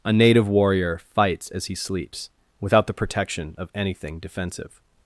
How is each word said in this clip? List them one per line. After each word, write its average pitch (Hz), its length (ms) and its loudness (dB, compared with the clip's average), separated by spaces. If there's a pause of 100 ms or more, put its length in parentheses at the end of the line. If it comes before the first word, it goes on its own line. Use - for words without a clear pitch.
A 110 80 -2
native 113 360 6
warrior 95 520 2 (140)
fights 98 380 0
as - 140 -8
he 95 100 -8
sleeps, - 540 -8 (300)
without 107 280 2
the 104 60 -8
protection 90 640 -6
of 92 180 -10
anything 90 440 -6
defensive. 87 600 -10 (260)